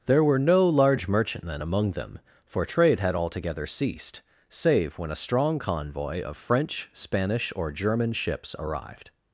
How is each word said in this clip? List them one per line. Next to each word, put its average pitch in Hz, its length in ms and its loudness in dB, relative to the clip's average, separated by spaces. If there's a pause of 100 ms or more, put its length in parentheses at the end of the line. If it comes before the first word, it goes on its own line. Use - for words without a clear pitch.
There 147 160 6
were 143 160 4
no 180 280 6
large 139 400 4
merchantmen 92 540 -2
among 95 320 0
them, 53 280 -8 (260)
for 87 200 -2
trade 165 360 4
had 92 140 0
altogether 85 500 -4
ceased, - 560 -6 (260)
save 107 500 0
when 80 140 -6
a - 140 -6
strong 143 340 0
convoy 73 640 -4
of - 160 -8
French, - 560 -2
Spanish, 101 600 -2
or 80 160 -4
German 113 440 0
ships - 440 -4
arrived. - 540 -8 (220)